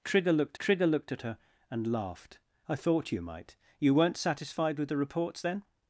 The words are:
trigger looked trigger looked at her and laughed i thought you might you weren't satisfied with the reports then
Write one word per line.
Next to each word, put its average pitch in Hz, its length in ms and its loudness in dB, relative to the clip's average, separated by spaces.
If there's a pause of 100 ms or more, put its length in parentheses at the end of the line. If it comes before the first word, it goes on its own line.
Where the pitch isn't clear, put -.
trigger 180 300 2
looked 151 260 0
trigger 185 300 2
looked 151 260 0
at 123 100 -8
her 110 160 -6 (320)
and 113 220 -4
laughed 98 460 -6 (300)
i 156 80 -2
thought 165 360 0
you 95 100 -2
might 85 340 -12 (240)
you 139 140 4
weren't 165 220 4
satisfied 156 640 -2
with 147 100 -4
the 151 80 -2
reports 143 460 -2
then 185 240 -4 (260)